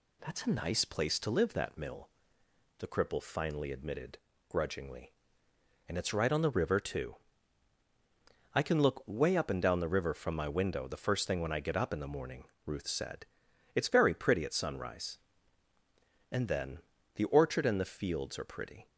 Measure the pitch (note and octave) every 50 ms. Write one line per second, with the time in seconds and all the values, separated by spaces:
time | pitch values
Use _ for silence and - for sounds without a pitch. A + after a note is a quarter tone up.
0 | _ _ _ _ - - - - - B3+ F3 A#2 - D#2+ G#2+ - - - - -
1 | D#2 D#2+ - - - G#2+ A2+ E3+ A#3+ G#3 - F#2 B1+ - - D2+ D2+ C2 - C#3+
2 | - _ _ _ _ _ _ _ _ _ _ _ _ _ _ _ G#2+ - - G#2
3 | E2+ - E2 D2 - - - - D#2+ D#2 D2 D2 D2 C#2+ C2+ C2 C#2 D2 C#2+ C#2
4 | B1+ B1+ - - _ _ _ _ _ _ - E2+ D#2 D2 - - C#2 C2+ B1+ B1+
5 | - - _ _ _ _ _ _ _ _ _ _ _ _ _ _ _ - E2+ F2
6 | - - - G#2 A2+ B2+ D3 D#3 D#3+ D3+ A#2 F#2+ E2 D#2+ F#2 G2+ - - - D2
7 | C2 A#1 A1 - _ _ _ _ _ _ _ _ _ _ _ _ _ _ _ _
8 | _ _ _ _ _ - - _ _ _ - C#3 C#3+ - E3+ D#3 C#3+ C3+ B2 -
9 | - - G2 A2+ D3 F3 F#3+ F3 D3+ - F#2+ F#2 F2+ F#2 F2+ F2+ F2 E2 F#2 F#2+
10 | E2+ D#2+ D2 - - F#2 E2 D#2 D2+ D2 D2 F2+ F#2+ G2 D#2+ C#2 C2 C2 D2 -
11 | - - G2+ - - - G2 F2 E2 D#2+ D#2 D2+ D2 E2 D#2 F#2 A#2+ - - D2+
12 | C#2+ C#2+ C#3+ C#3 B2+ C3 B2+ - - - _ _ _ - D2 C#2+ - - - -
13 | - - - - - _ _ _ _ _ _ _ _ _ _ - - - - B3
14 | A3+ A2+ - - - - B2 F2 D2 C2 - - - D#2 C#2 C2 B1 A#1+ A1+ -
15 | - - - _ _ _ _ _ _ _ _ _ _ _ _ _ _ _ _ _
16 | _ _ _ _ _ _ - B2+ B2+ F#2 D#2 C#2+ C2+ C2+ C2 F2+ _ _ _ _
17 | _ _ _ - G#2 - - D3 E3 D#3+ - E3 C#3+ B2 G#2 F#2+ F2+ - - -
18 | G#2+ F2+ E2+ D#2 C#2 C2 - - - - - - G#1 - - - - _ _